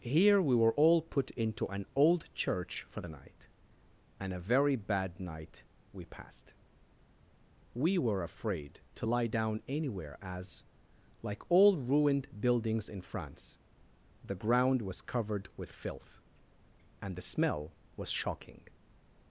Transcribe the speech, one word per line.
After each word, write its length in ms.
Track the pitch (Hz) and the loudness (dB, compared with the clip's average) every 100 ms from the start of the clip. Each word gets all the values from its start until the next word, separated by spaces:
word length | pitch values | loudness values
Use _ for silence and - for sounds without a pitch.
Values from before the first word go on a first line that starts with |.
Here 380 | 120 147 202 202 | 2 4 6 4
we 140 | 160 | 4
were 180 | 120 113 123 | 4 4 6
all 240 | 160 170 | 4 4
put 280 | - 143 131 | 2 -2 -2
into 340 | - 110 107 | -2 -2 -2
an 200 | 110 98 98 | -4 -4 -4
old 400 | - 156 175 - | 2 4 4 -4
church 520 | - - 95 87 - - | -6 -2 -2 -4 -10 -10
for 140 | - | -8
the 100 | 87 | -8
night, 400 | 73 67 - - _ - - - - _ _ | -10 -14 -20 -20 _ -20 -20 -20 -20 _ _
and 100 | 98 | -6
a 80 | 90 | -4
very 360 | 87 127 143 | 2 2 4
bad 440 | 127 98 98 95 87 | 0 0 -2 -2 -6
night 460 | 90 80 78 - - _ _ | -8 -6 -10 -16 -20 _ _
we 140 | 95 | -14
passed. 480 | 85 - - - - - _ _ _ _ _ _ - _ - _ - | -12 -12 -14 -16 -18 -20 _ _ _ _ _ _ -20 _ -20 _ -12
We 240 | 120 160 196 | -2 0 2
were 260 | 120 98 | 2 0
afraid 580 | 85 - 113 87 71 - - - | -2 -4 -4 -2 -6 -14 -20 -6
to 100 | 113 | 0
lie 220 | 120 120 | 0 0
down 340 | 113 110 107 - | 0 -2 -4 -4
anywhere 480 | 147 151 98 76 - | -4 -2 -4 -8 -10
as, 460 | 98 90 92 - - _ _ - - - | -8 -8 -8 -10 -12 _ _ -20 -20 -10
like 280 | 107 104 - | -8 -8 2
all 280 | 175 208 175 | 6 6 4
ruined 500 | 123 147 147 139 131 104 | 2 4 4 2 -2 -2
buildings 520 | 120 123 110 110 - | 2 2 2 -2 -2
in 140 | 98 | -8
France, 540 | - 101 73 71 - - _ - - - - - | -6 -6 -6 -10 -12 -14 _ -20 -20 -20 -20 -20
the 140 | 110 95 | -8 -2
ground 460 | 104 123 127 131 | 2 4 4 2
was 180 | 98 - | 0 -6
covered 480 | - 127 107 104 104 - | -4 -2 0 -4 -4 -10
with 160 | 87 | -10
filth, 480 | - 95 69 - - _ - - - - - - - | -6 -8 -8 -14 -20 _ -20 -20 -20 -20 -20 -20 -10
and 140 | 101 90 | -8 -6
the 120 | - | -4
smell 460 | - 160 80 76 - - - | 0 0 0 -6 -14 -18 -8
was 160 | 95 | -4
shocking. 560 | - - 82 - - - - _ - _ - - | -2 -2 -6 -10 -18 -20 -20 _ -20 _ -20 -20